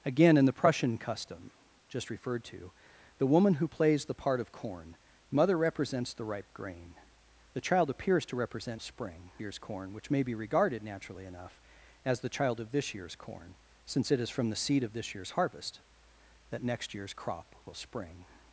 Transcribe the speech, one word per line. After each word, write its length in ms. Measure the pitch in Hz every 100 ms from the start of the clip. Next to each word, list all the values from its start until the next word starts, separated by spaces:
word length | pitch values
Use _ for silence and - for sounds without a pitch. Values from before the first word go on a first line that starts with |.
Again, 320 | 139 127 170
in 100 | 156
the 80 | 131
Prussian 440 | - 135 - 131 113
custom 540 | - 110 - 85 98 _ _ _ _
just 220 | 131 -
referred 340 | 110 131 120
to, 260 | - 92 92 _ - - - _
the 80 | 135
woman 280 | 160 202
who 120 | 147 165
plays 380 | - 156 147
the 100 | -
part 260 | 127 143 127
of 100 | 110
Corn 460 | - 117 90 82 82 _ _ _
mother 280 | 139 180 175
represents 580 | 160 - 139 131 120
the 80 | -
ripe 280 | 110 104 -
grain; 420 | - 101 87 85 85 - _ _ _ _
the 80 | 131
child 300 | - 185 147
appears 340 | - - 175
to 100 | -
represent 460 | 123 117 113 123 113
spring 540 | - - 110 82 90 -
year's 180 | 107 -
corn, 340 | - 98 95
which 160 | 104 -
may 140 | 139
be 100 | 127 110
regarded, 480 | 107 156 196 113
naturally 400 | 107 98 - 92
enough, 360 | 95 87 90 - - - - _
as 160 | 131 123
the 80 | 123
child 320 | - 139 117
of 100 | 110
this 240 | 143 -
year's 220 | 104 85 -
corn, 400 | - - 87 - _ _
since 280 | - - 120
it 80 | 131
is 100 | 117
from 200 | - 113
the 60 | 104
seed 280 | - 139
of 80 | 113
this 240 | 113 - 101
year's 140 | 90
harvest 520 | - 170 73 - - _ _ _ _ _ _ _
that 120 | 113
next 300 | 120 117 -
year's 220 | 104 98
crop 400 | - - 87 - -
will 80 | -
spring. 540 | 82 - 120 85 87 87 - _